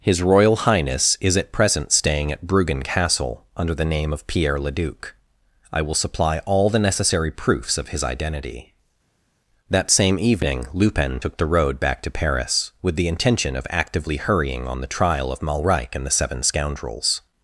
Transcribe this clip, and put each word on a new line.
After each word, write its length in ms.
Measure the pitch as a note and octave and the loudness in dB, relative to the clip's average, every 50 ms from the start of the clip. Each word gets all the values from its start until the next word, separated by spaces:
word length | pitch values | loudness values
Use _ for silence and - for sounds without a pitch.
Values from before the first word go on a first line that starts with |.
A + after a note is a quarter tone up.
"His 220 | - G#2+ F#2 E2+ F2+ | 2 2 2 2 4
Royal 320 | F2+ F#2+ G2 G#2 A2 A2 | 6 6 8 8 6 4
Highness 600 | - - A#2+ A2 F2+ D2+ C2+ C2 C2 - - - - | 4 2 2 2 2 2 0 -2 0 0 0 0 2
is 160 | - F#2+ F2+ | 0 2 2
at 140 | G2 - - | 2 -2 -2
present 400 | - - A2 G2+ - - C#2+ - | 0 2 2 2 2 0 0 0
staying 400 | - - - D2+ D2+ D2 D2 D2 | 0 2 2 2 0 0 -2 -4
at 160 | D2+ - - | -4 -6 -4
Bruggen 360 | E2+ F#2+ G2 F2+ D#2 D2 C2+ C2+ | 0 2 2 2 2 -2 -4 -4
Castle, 640 | - - F#2+ F2 D#2+ - - C#2+ B1 A1+ - _ _ _ | -2 0 0 0 0 0 -2 -2 -4 -6 -8 _ _ _
under 200 | - F2 E2 E2 | -4 -2 -2 0
the 100 | D2+ D#2+ | 0 0
name 260 | D#2+ D#2+ D2+ D#2 D2+ | 0 0 0 -2 -2
of 140 | D2+ - - | -4 -6 -6
Pierre 340 | - - F#2 D#2+ C#2+ C#2 C#2+ | -2 0 0 2 2 0 -2
Leduc. 560 | C#2+ C#2+ C#2 G2+ G#2 G2 - _ - - - _ _ _ _ _ _ _ _ _ _ - | -2 -4 -2 -2 -4 -4 -6 _ -16 -18 -18 _ _ _ _ _ _ _ _ _ _ -4
I 120 | - D#2+ D#2 | -2 -2 -2
will 100 | D2+ D#2 | 0 -2
supply 460 | - - - - - E2+ D#2 D#2 D#2 | -2 -2 -4 0 0 0 2 0 -2
all 320 | - - G2 F#2+ G2 G#2+ | -2 0 2 4 4 4
the 100 | G#2 A2+ | 4 2
necessary 480 | G#2 G2 - - G2+ - - E2+ D#2+ D#2 | 2 2 0 0 0 0 2 2 0 -2
proofs 480 | - - - - F#2+ B1 - - - | -4 -2 0 0 2 2 0 -4 -4
of 120 | - C#2 - | -4 -4 -6
his 140 | - D2 C#2 | -6 -4 -4
identity." 720 | B1 B1+ C2+ D#2 D#2 D#2 D2 C2+ B1 A#1 A#1+ - _ _ _ _ _ _ _ _ _ _ _ _ _ _ _ _ _ _ _ _ _ | -4 -4 -4 -4 -4 -4 -6 -8 -10 -12 -12 -18 _ _ _ _ _ _ _ _ _ _ _ _ _ _ _ _ _ _ _ _ _
That 180 | G2 F#2 - - | 0 0 2 2
same 300 | - - G#2 F#2+ G2 E2+ | 2 4 4 4 4 2
evening, 480 | G2 A#2+ A#2 F2+ - C#2+ C2+ B1+ A#1 A#1 | 2 2 2 2 0 -2 -2 -4 -6 -6
Lupin 480 | - F2 G2+ G#2+ - E2 D2+ C2 C2 C2+ | 0 2 2 2 2 0 -2 -2 -4 -4
took 180 | - - - | -6 -6 -4
the 80 | - E2+ | -2 0
road 340 | D2+ E2+ E2+ D#2 C#2 C2+ C2+ | 2 2 2 2 2 0 0
back 240 | D2+ C2+ C2 - - | -2 -2 -2 -2 -6
to 60 | - | -8
Paris, 600 | - - E2+ D2+ C2+ B1 A#1+ - - - - - _ _ | -4 -2 -2 0 0 -2 -2 -2 -2 -2 -4 -4 _ _
with 160 | - F#2 D#2+ | -2 -2 0
the 120 | E2+ F2 E2+ | 0 0 0
intention 460 | E2+ - - B2+ A#2+ - - C#2 C2 | -2 0 2 2 2 2 0 -4 -4
of 120 | C2 - - | -6 -6 -4
actively 480 | E2+ E2+ E2 - - F2 D2 D#2 D2+ | -4 -4 -4 -2 -4 -4 -4 -2 -6
hurrying 500 | C#2+ - - G#2+ F2 D2 C2+ B1+ B1 B1+ | -4 0 0 2 2 2 0 -4 -6 -6
on 140 | B1+ C2 B1+ | -6 -6 -6
the 60 | C2 | -6
trial 440 | - - - G2+ F2 D#2+ C#2 C2 C2 | -8 -2 0 0 0 2 0 -2 -4
of 100 | C2 - | -4 -4
Malreich 540 | - D2+ D2 D2+ D2+ F#2+ F#2 C#2 A#1+ - - | -4 -4 -2 0 2 2 2 0 -2 -6 -8
and 120 | C#2+ C2+ | -6 -4
the 100 | C2+ - | -2 0
seven 260 | - C#2+ C2 C2+ B1 | 0 -2 -2 -4 -4
scoundrels. 800 | B1 - - D2+ D2 D2 C#2+ - - B1 A1 - - - - - _ _ _ _ | -4 -2 -2 0 -2 -2 -4 -6 -8 -10 -8 -4 -4 -4 -4 -4 _ _ _ _